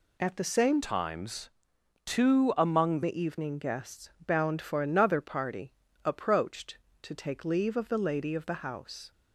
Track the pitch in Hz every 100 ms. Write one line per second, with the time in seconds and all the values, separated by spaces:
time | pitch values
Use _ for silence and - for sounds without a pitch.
0 | _ _ 185 185 185 - 247 302 - 98
1 | 82 80 104 - - _ _ _ _ _
2 | - - 254 269 262 - 165 160 165 156
3 | 170 - 165 156 151 143 143 120 - -
4 | - _ - 160 156 156 - 147 143 175
5 | 214 160 - 147 131 104 123 _ _ _
6 | 156 - - 202 - - - - _ _
7 | - 151 147 139 165 170 208 226 220 226
8 | 185 147 151 160 156 170 139 117 - -
9 | - _ _